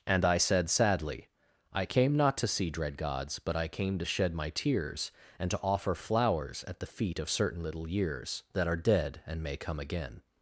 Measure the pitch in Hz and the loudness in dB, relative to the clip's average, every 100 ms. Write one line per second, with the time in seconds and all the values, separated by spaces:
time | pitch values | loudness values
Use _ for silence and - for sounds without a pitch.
0 | - 95 90 87 - 92 85 - 107 92 | 2 4 4 4 4 2 2 4 4 4
1 | 76 60 - _ _ _ _ 98 95 131 | -2 -6 -12 _ _ _ _ -4 0 4
2 | 131 147 143 131 110 - 87 78 76 71 | 4 6 4 2 -2 0 -2 0 -4 -2
3 | 78 67 69 - - 80 82 - 95 95 | -4 -2 -4 -6 -2 -2 -2 -2 -2 -2
4 | 90 - 92 82 78 - 147 117 73 - | -2 0 0 0 -4 -2 0 0 0 -6
5 | - _ - - 90 101 95 98 - 87 | -8 _ -20 -4 -2 0 0 0 0 -2
6 | - 110 120 82 71 - - - - - | 0 2 2 2 -4 -10 -10 -8 -10 -4
7 | 101 82 78 - 107 87 80 80 80 98 | -2 -2 -4 0 0 0 -6 -6 -4 0
8 | 90 65 - - _ 95 85 85 95 98 | 0 -2 -8 -10 _ -2 0 2 4 4
9 | 71 - - 80 80 71 - 78 71 87 | 2 -8 -8 -6 -4 -4 -4 -6 -4 -4
10 | 65 - _ _ | -6 -10 _ _